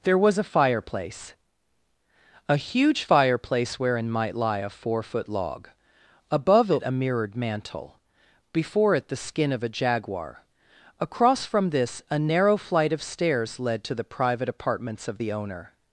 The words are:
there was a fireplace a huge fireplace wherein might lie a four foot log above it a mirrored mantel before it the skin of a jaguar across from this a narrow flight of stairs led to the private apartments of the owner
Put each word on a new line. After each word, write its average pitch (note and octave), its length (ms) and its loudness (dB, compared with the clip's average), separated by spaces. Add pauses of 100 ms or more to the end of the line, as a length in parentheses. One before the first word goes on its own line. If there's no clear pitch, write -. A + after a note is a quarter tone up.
there F#3+ 140 4
was G3+ 220 4
a G#3 40 -2
fireplace A2+ 920 -2 (1120)
a D3 80 4
huge C4+ 460 0
fireplace B2+ 760 2
wherein A#2+ 300 0
might A2+ 260 -2
lie A2+ 240 0
a G2+ 100 -6
four A2+ 340 -4
foot - 260 -6
log F#2+ 400 -6 (600)
above F#3+ 400 4
it C#3+ 120 2
a B2+ 80 -2
mirrored B2+ 440 -2
mantel G#2+ 640 -6 (520)
before G3+ 440 2
it C3+ 140 -2
the - 60 -4
skin - 360 -2
of A#2+ 120 -2
a A#2 60 -2
jaguar G#2 760 -4 (560)
across A#3+ 460 2
from G3 240 0
this C3 400 -2
a D3+ 100 0
narrow F3 380 2
flight D#3 340 2
of D#3 120 0
stairs C3 560 -2
led A#2 260 -2
to C3 100 -4
the A2+ 80 -4
private B2 460 -2
apartments A2+ 580 -6
of G#2 120 -8
the G#2+ 160 -4
owner G2+ 400 -8 (200)